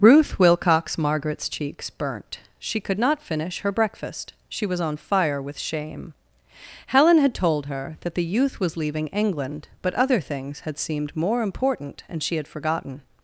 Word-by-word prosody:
Ruth 275 +7 +9
Wilcox 170 -2 +5
Margaret's 150 -1 -1
cheeks 145 -1 -6
burnt. - - -6 0.2
She 220 - -2
could 195 -1 -2
not 290 +6 +2
finish 160 - -3
her 200 - 0
breakfast. 220 +1 -2
She 210 - -3
was 180 -2 -2
on 155 -3 -1
fire 155 -5 +1
with 140 +1 -8
shame. 155 +1 -5 0.7
Helen 315 +5 +7
had 275 -4 +4
told 155 -5 +1
her 140 +2 -6
that 175 - -5
the 175 - 0
youth 230 +7 0
was 170 -2 -1
leaving 155 0 -2
England, 150 -7 -2
but 185 -1 -1
other 255 -5 +3
things 140 0 -7
had 155 -2 -6
seemed 150 -1 -3
more 215 +9 +1
important, 220 - -2
and 160 -4 -5
she 170 0 0
had 150 - -5
forgotten. 155 -3 -4
165 Hz, 170 wpm, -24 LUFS, 150-210 Hz, 0.7 s, Ruth